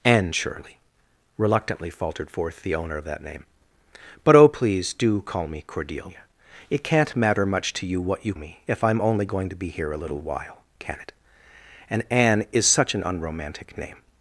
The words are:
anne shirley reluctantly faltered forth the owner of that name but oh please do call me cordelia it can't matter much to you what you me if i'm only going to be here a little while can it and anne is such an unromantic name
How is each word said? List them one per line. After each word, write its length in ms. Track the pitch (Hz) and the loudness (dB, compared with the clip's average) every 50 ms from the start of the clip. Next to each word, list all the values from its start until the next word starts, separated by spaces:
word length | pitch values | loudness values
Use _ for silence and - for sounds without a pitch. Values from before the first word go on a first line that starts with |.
| _ | _
anne 280 | 123 120 110 95 85 | 4 4 4 2 0
shirley 480 | 80 - - - - - - - - _ _ _ _ _ _ _ _ _ _ _ _ | -4 -4 -6 -6 -10 -12 -16 -20 -20 _ _ _ _ _ _ _ _ _ _ _ _
reluctantly 540 | - 107 104 110 110 - - - - 82 85 | 0 2 2 2 2 0 -4 -8 -6 -8 -12
faltered 400 | - - 92 80 80 - 78 - | -8 -6 -6 -6 -6 -8 -10 -8
forth 320 | - - 82 82 - - - | -6 -6 -6 -6 -8 -8 -4
the 100 | 98 80 | -4 -4
owner 240 | 80 82 82 78 | -2 -4 -6 -8
of 80 | 76 76 | -8 -6
that 160 | 78 73 76 | -8 -10 -10
name 240 | 76 76 73 73 - _ _ _ _ _ _ _ _ _ _ - - - - - _ | -10 -14 -14 -14 -18 _ _ _ _ _ _ _ _ _ _ -20 -20 -20 -20 0 _
but 120 | 160 151 | 8 10
oh 120 | 147 151 | 10 10
please 480 | 147 - - 127 110 98 92 85 - - | 10 8 2 0 0 0 0 -2 -6 -4
do 260 | - 123 113 104 104 | 0 2 2 2 0
call 240 | 98 - - 92 82 | -2 -6 -6 -6 -6
me 160 | 78 80 76 - | -6 -8 -12 -12
cordelia 560 | - - 90 78 71 80 62 - 90 85 - - _ _ _ _ - - - - _ | -10 -8 -8 -8 -8 -10 -12 -12 -14 -18 -20 -20 _ _ _ _ -20 -20 -20 -6 _
it 120 | - 143 - | -4 -4 -2
can't 320 | - 160 156 151 - - | 2 2 2 2 2 0
matter 300 | 123 113 107 104 101 101 | 2 2 2 2 2 2
much 260 | 98 98 95 - - - | 0 0 -2 -2 -4 -8
to 120 | - 98 | -6 -6
you 160 | 90 92 92 | -4 -4 -2
what 240 | 90 92 95 - - | -2 -2 -4 -2 -4
you 80 | 110 95 | -6 -6
me 260 | - 76 82 - _ _ | -6 -12 -16 -18 _ _
if 160 | - 113 - | -6 -2 0
i'm 200 | - 113 110 113 | 2 2 2 2
only 240 | 104 110 113 104 101 | 2 0 0 0 -2
going 240 | 95 98 95 95 90 | -2 -4 -4 -4 -6
to 120 | 90 87 | -6 -8
be 60 | 95 82 | -8 -8
here 240 | 78 - 80 76 | -6 -6 -6 -6
a 60 | 76 76 | -6 -6
little 240 | 80 78 73 73 | -6 -8 -8 -8
while 420 | 78 78 69 69 - - - - _ _ _ _ | -6 -8 -8 -8 -8 -12 -18 -20 _ _ _ _
can 200 | - - 73 - | -12 -12 -12 -12
it 100 | - - _ _ _ _ _ _ _ - - - - - - - - - | -14 -20 _ _ _ _ _ _ _ -20 -20 -20 -20 -20 -20 -20 -10 -6
and 140 | - 110 - - | -4 -4 -2 0
anne 380 | 120 123 120 113 107 104 101 - | 2 4 4 4 4 2 0 0
is 140 | - 120 104 | 0 2 2
such 280 | - - 151 131 - - | 4 4 4 2 0 0
an 80 | 104 | -4
unromantic 760 | 85 87 92 85 80 80 80 80 76 73 73 - - - - | -4 -4 -4 -4 -6 -6 -6 -8 -10 -10 -12 -14 -18 -14 -12
name 200 | - 76 76 - - _ _ _ _ | -12 -12 -12 -14 -20 _ _ _ _